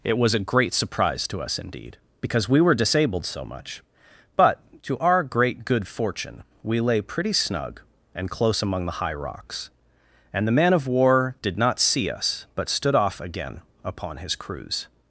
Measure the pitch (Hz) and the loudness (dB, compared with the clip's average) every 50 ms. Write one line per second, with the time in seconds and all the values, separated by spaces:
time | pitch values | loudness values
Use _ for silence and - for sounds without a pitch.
0 | _ - 113 120 120 113 110 107 98 - - 127 123 87 - - 117 - - - | _ 0 2 2 4 4 2 2 0 2 2 2 2 2 0 -2 -2 -2 0 0
1 | 98 82 67 - - - - 76 67 - - - 85 92 - 64 53 58 - _ | 0 0 0 -4 -6 -6 -6 -8 -6 -6 -6 -8 -8 -10 -12 -12 -14 -16 -18 _
2 | _ _ _ _ - - - 117 98 101 131 147 170 180 143 107 113 - - 151 | _ _ _ _ -6 0 0 0 4 6 6 6 8 6 6 4 4 2 4 2
3 | 156 127 92 87 80 - - 73 67 57 64 64 - - - - _ _ _ _ | 2 2 0 -4 -6 -6 -8 -8 -10 -10 -10 -12 -12 -14 -16 -16 _ _ _ _
4 | _ _ _ - _ _ _ - 180 120 - - _ _ - - - - 135 - | _ _ _ -20 _ _ _ 4 6 6 4 0 _ _ -20 -14 -6 -6 -4 0
5 | 156 175 180 185 160 127 - 117 123 127 - - 113 - 131 117 95 - - - | 2 2 2 2 0 0 2 2 2 2 0 -6 -2 0 0 0 0 -4 -4 -4
6 | 117 101 87 - - - 58 57 - _ _ _ - 107 113 117 117 120 117 107 | -4 -4 -4 -6 -10 -10 -12 -16 -20 _ _ _ -4 -2 0 0 2 2 2 0
7 | 104 - - - 180 220 202 - - - 98 78 67 60 58 - - _ _ _ | 0 -2 -6 -4 -2 0 -2 -2 -2 -2 -2 -4 -4 -8 -10 -14 -20 _ _ _
8 | _ _ _ 87 92 92 - - 117 113 107 - 107 101 95 92 87 87 - - | _ _ _ -6 -6 -6 -2 2 2 2 2 0 -2 -2 -2 -2 -2 -4 -4 -4
9 | 92 80 78 73 71 65 50 - - - - - - - _ _ _ _ _ _ | -4 -4 -4 -6 -8 -8 -10 -12 -14 -14 -12 -12 -12 -14 _ _ _ _ _ _
10 | _ _ _ _ _ _ - 95 104 110 117 143 170 180 185 165 131 135 123 127 | _ _ _ _ _ _ -2 -2 0 2 4 4 6 4 4 2 2 0 2 4
11 | 131 131 131 131 127 131 127 _ - 101 85 101 117 123 - - - - - 143 | 6 6 6 6 4 0 -4 _ -4 -4 0 2 0 0 2 0 0 0 0 0
12 | 101 80 60 - - - - - - _ _ - 85 - - - - 139 139 123 | -2 -2 -4 -4 -4 -4 -4 -6 -10 _ _ -6 -4 -4 -4 0 0 2 2 4
13 | 104 95 - - - 90 82 95 73 65 55 - - _ _ _ - 95 - - | 2 2 -2 -6 -10 -10 -8 -8 -8 -8 -10 -14 -16 _ _ _ -10 -10 -8 -8
14 | - 82 76 69 90 82 - - - - 95 67 50 50 - - - _ _ _ | -10 -10 -8 -10 -6 -8 -8 -8 -6 -10 -10 -10 -8 -8 -8 -8 -8 _ _ _
15 | _ _ | _ _